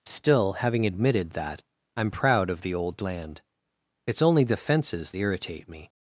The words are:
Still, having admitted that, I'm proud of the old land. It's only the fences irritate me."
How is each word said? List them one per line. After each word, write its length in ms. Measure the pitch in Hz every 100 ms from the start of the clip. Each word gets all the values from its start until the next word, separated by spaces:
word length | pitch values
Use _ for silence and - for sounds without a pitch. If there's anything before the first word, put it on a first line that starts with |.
Still, 480 | - - 151 135 98
having 320 | 98 123 117
admitted 460 | 110 92 127 120 82
that, 320 | 85 76 73 _ _ _
I'm 160 | - 110
proud 380 | - 135 117 92
of 120 | 85
the 120 | 92
old 280 | 87 87 87
land. 400 | 98 90 78 76 _ _ _ _ _ _ -
It's 140 | -
only 220 | 160 165
the 140 | 120 113
fences 540 | - 151 143 85 80 92
irritate 520 | 101 92 - 80 78
me." 240 | 80 78 _